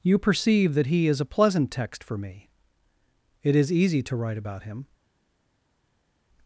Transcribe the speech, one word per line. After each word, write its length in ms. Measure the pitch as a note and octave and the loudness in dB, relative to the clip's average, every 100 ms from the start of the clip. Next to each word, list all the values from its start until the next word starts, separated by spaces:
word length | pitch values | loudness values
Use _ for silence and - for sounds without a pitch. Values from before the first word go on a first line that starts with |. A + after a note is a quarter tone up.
You 140 | F3+ G3+ | 2 2
perceive 560 | - F3+ A3+ G#3+ F#3 | 2 0 2 2 2
that 140 | C#3+ C3 | 0 0
he 200 | F3 D#3+ | 2 2
is 140 | C#3 | 0
a 40 | |
pleasant 440 | C#3+ - G#3 F#3 B2+ | -2 2 2 2 -2
text 320 | - A2 - | -4 -8 -10
for 140 | - G#2 | -10 -10
me. 320 | G2 G2 _ _ _ _ _ _ _ _ _ _ | -10 -14 _ _ _ _ _ _ _ _ _ _
It 120 | D3 | 2
is 160 | D3 C#3+ | 2 2
easy 300 | F3 F#3+ D3+ | 2 2 2
to 120 | B2+ | -2
write 220 | A#2+ A2+ G#2+ | -4 -4 -6
about 260 | G#2 G2 | -8 -12
him. 240 | A2 G#2+ C#3 _ _ _ _ _ _ _ _ _ _ _ _ _ _ _ | -12 -14 -16 _ _ _ _ _ _ _ _ _ _ _ _ _ _ _